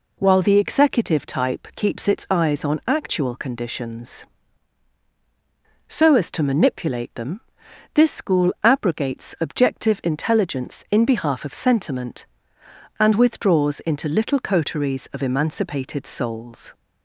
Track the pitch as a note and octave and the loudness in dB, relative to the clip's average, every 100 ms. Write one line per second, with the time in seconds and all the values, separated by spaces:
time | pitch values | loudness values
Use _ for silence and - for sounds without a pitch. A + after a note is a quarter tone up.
0 | _ _ G3 F#3+ F3+ G3+ G3+ - C#4+ - | _ _ 2 4 4 4 2 2 2 2
1 | - D#3 - - B2+ - - - G#3 - | 0 -2 -2 -4 -2 -4 -10 -4 -2 0
2 | - G3+ - F3 D#3+ D3 C#3+ D3+ - D4 | -2 -2 0 0 2 0 -2 -2 -2 -2
3 | - - C3 A#2+ C3+ A#2+ A#2+ - A#2 A2+ | -2 -4 -4 -4 -8 -6 -6 -6 -8 -8
4 | A#2+ - - _ _ _ _ _ _ _ | -8 -8 -10 _ _ _ _ _ _ _
5 | _ _ _ _ _ _ _ _ _ - | _ _ _ _ _ _ _ _ _ 4
6 | D#4+ C4+ E3+ - C#3+ C#3 B3+ - D#3+ A#2+ | 6 6 2 -2 0 4 2 2 -4 -4
7 | A#2+ - A#2 G3+ _ _ - - - - | -6 -8 -6 -8 _ _ -20 -20 -2 2
8 | D#4 - - F#3 F3+ - A3+ C4+ F#3 - | 4 2 0 2 2 2 2 2 0 -2
9 | C3+ - - - D3 - B3 - A3 G#3 | -6 -4 -6 -4 -6 2 0 2 -2 0
10 | - D#3 - A3+ F3+ C3 B2 - - G#3+ | -2 -4 0 0 0 -4 -6 -8 0 2
11 | A#3 A3+ D#3 C3 D3 - B3+ A#3 - C3 | 2 2 0 -4 -6 -2 2 0 0 -6
12 | B2 - - _ _ _ - - - _ | -6 -10 -14 _ _ _ -20 -20 -20 _
13 | G#3+ G#3 B3 - G3+ D#3+ D3 - - D3 | 2 4 2 2 2 2 2 -2 -4 -4
14 | D#3 E3+ - C#4 - F#3 D3 D#3 C#3+ C3+ | -2 -2 0 -2 0 0 0 -4 -4 -2
15 | - - C3 C3 D#3 - F3+ C#3+ C3 C#3+ | -6 -4 -2 0 0 -2 -4 -6 -6 -6
16 | - - A#2+ A2+ A#2+ A#2 - - _ _ | -4 -2 -2 -4 -12 -14 -14 -14 _ _